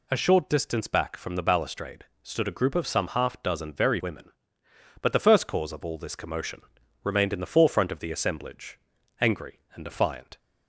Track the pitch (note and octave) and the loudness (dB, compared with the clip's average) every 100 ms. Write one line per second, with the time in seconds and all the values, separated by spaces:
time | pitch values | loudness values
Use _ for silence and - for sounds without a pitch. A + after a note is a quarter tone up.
0 | _ C3 - F#3 - D3 - A#2 - F2+ | _ -2 4 4 4 -2 0 -4 0 0
1 | D2 - F#2 F2+ F2 F2 D2 - C#2 B1 | 0 -6 -4 -2 2 2 2 -8 -12 -14
2 | - _ - - G2+ F2+ C3 F3 - - | -20 _ -8 -4 -4 0 0 0 0 -2
3 | F#2 B2 B2 - F#2+ E2 D#2 C#2+ A#2+ A2 | 0 0 -2 -2 -4 -4 -6 0 0 0
4 | F2+ D#2 - _ _ _ _ _ - - | -4 -10 -18 _ _ _ _ _ -20 -4
5 | B2 - G#3+ G#3+ - F2+ D#2 D2+ F2 D#2+ | 0 4 6 6 4 -4 -2 -6 -6 -6
6 | D#2+ - E2 E2 - - - _ _ _ | -8 -10 -6 -6 -6 -10 -20 _ _ _
7 | G2+ G2 G2+ F#2 F2+ D#3+ D#3+ - F2+ E2 | -2 0 0 -2 2 4 6 4 0 -2
8 | E2+ D#2+ G2 D#2 C#2 - - - _ _ | -6 -4 -4 -4 -10 -14 -20 -20 _ _
9 | _ _ A#2+ G2+ C#2 _ _ - D#2 - | _ _ 0 0 -6 _ _ -14 -14 0
10 | F#2 C2 - - _ _ | 0 0 -16 -20 _ _